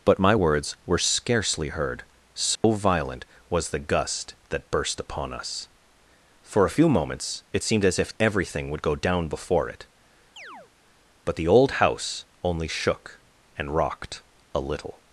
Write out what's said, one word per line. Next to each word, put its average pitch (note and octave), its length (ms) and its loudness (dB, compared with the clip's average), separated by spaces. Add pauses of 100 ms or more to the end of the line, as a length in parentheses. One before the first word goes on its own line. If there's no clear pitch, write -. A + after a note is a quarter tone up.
But G2 160 6
my G2 160 6
words D#2 420 2 (100)
were F2 120 0
scarcely - 720 -2
heard, C#2 340 -6 (300)
so - 380 2
violent E2+ 540 0 (240)
was E2+ 200 -2
the D2+ 100 -4
gust - 540 -2 (160)
that - 220 -6
burst - 280 -2
upon C2+ 340 -8
us. - 340 -12 (760)
For G2 240 4
a E2+ 100 -4
few D#3+ 120 6
moments D2+ 640 0
it G2 120 -2
seemed G#2+ 220 2
as F#2 140 4
if F2+ 220 -2
everything F2 500 0
would D2 120 -6
go D2+ 120 0
down F2 320 0
before D2 420 0
it, - 180 -16 (1400)
but - 100 -2
the D#2+ 120 -2
old B2 240 6
house - 540 -2 (180)
only E2 240 -2
shook - 520 -4 (380)
and D2 160 -6
rocked - 480 -2 (320)
a D2 60 0
little. C#2 400 -6 (120)